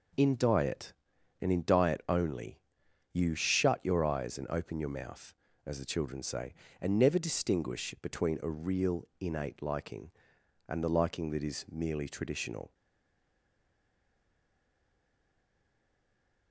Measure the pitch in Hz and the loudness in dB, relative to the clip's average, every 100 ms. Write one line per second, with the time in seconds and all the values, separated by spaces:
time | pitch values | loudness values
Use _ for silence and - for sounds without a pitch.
0 | _ - 139 127 123 98 69 - - _ | _ 2 4 4 4 4 4 -2 -12 _
1 | _ _ _ _ 92 90 82 92 87 - | _ _ _ _ 2 2 6 6 6 2
2 | - 87 85 64 55 - _ _ _ _ | 0 2 2 -2 -10 -14 _ _ _ _
3 | _ 87 87 78 - - 143 - 87 87 | _ 0 0 0 0 4 4 2 0 2
4 | 78 69 60 69 65 85 - 80 73 69 | 2 0 -4 -8 -4 -4 -2 -4 -4 -4
5 | 62 - - _ _ _ 71 69 67 85 | -8 -12 -20 _ _ _ -10 -8 -4 -4
6 | 69 67 65 62 64 - - - 95 101 | -2 -6 -8 -8 -8 -14 -20 -6 0 6
7 | 131 175 165 - - 92 67 62 - - | 6 4 -2 -4 0 0 0 -6 -8 -8
8 | 73 - 85 80 80 76 82 95 92 87 | -10 0 0 0 -4 -4 -2 0 0 -2
9 | - _ 90 78 73 - 76 73 - 53 | -6 _ -4 -4 -4 -6 -4 -4 -6 -14
10 | - _ _ _ _ _ - 82 82 85 | -14 _ _ _ _ _ -6 -2 2 4
11 | 85 - 80 76 73 71 - 80 82 76 | 2 0 -4 -2 -4 -6 -10 -4 -2 -2
12 | 73 - - 76 - 53 50 _ _ _ | -6 -6 -6 -6 -6 -8 -12 _ _ _
13 | _ _ _ _ _ _ _ _ _ _ | _ _ _ _ _ _ _ _ _ _
14 | _ _ _ _ _ _ _ _ _ _ | _ _ _ _ _ _ _ _ _ _
15 | _ _ _ _ _ _ _ _ _ _ | _ _ _ _ _ _ _ _ _ _
16 | _ _ _ _ _ | _ _ _ _ _